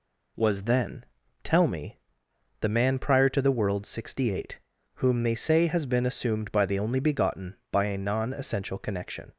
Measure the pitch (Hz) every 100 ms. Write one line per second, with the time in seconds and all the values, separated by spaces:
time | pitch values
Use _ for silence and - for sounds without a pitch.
0 | _ _ _ - 110 101 104 127 92 65
1 | - _ _ _ - 170 160 82 73 -
2 | _ _ _ _ _ _ 107 113 131 131
3 | - 135 135 - 135 123 101 101 101 -
4 | - - 123 95 - - _ _ _ -
5 | 127 123 117 113 - 160 170 170 139 123
6 | 123 - 120 107 104 104 98 98 107 131
7 | 147 139 95 - 92 - _ 98 101 98
8 | 98 107 117 127 127 104 - 98 - 92
9 | - - 92